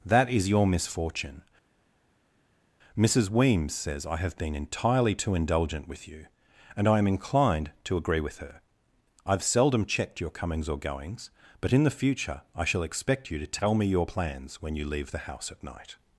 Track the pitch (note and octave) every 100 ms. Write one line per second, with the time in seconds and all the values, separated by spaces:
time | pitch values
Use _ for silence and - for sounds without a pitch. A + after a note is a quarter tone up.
0 | F#2 A#2 B2 B2 F#2+ G#2 G2 F2 - -
1 | E2 - C#2+ C#2+ _ _ _ _ _ _
2 | _ _ _ _ _ _ _ _ _ -
3 | A2+ C3+ G2 A2+ C3+ G2 D2 - - C#2+
4 | D#2 D#2+ F2+ - D#2+ D2 D2 - A#2 C3
5 | A#2+ F#2+ - F2+ E2 E2 E2 D#2+ - -
6 | - D#2 D#2 _ _ _ - - G#2 G#2+
7 | G2+ F#2+ - C#3 C3+ D#2+ D2+ - - F#2
8 | D#2 D#2+ D2+ - C#2+ - _ _ _ _
9 | _ _ - G2 - A#2+ C#3 B2 G2 -
10 | G2 - E2 - F2 D#2 D2+ C#2+ D2 C#2
11 | D2 A#2+ - _ - _ F#2+ B2+ D3 -
12 | C3+ C3 - C#2 _ - F2 F#2 E2 -
13 | - C3 - D2+ D2 - G#2 A2 G2+ F2+
14 | E2+ - E2 C2+ C2+ - D#2 D2+ D2 D2
15 | C#2 D#2 - C2+ - - C#2+ - - -
16 | _